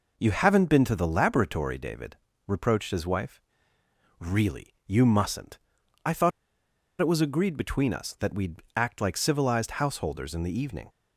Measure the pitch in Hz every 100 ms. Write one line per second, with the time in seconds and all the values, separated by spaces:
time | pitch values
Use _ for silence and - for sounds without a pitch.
0 | _ _ 113 95 190 196 180 147 127 101
1 | 85 85 190 147 101 82 69 64 60 57
2 | 55 - _ _ - 98 120 110 - 92
3 | 85 92 120 - _ _ _ _ _ _
4 | _ _ 87 101 101 65 - _ - 101
5 | 127 104 98 - - - _ _ _ _
6 | - 165 175 - _ _ _ _ _ -
7 | 160 165 156 151 196 143 - - 139 85
8 | - - 104 - 95 80 _ - 120 -
9 | 101 - - 147 135 117 113 - 143 -
10 | 82 67 69 82 87 104 139 80 50 _
11 | _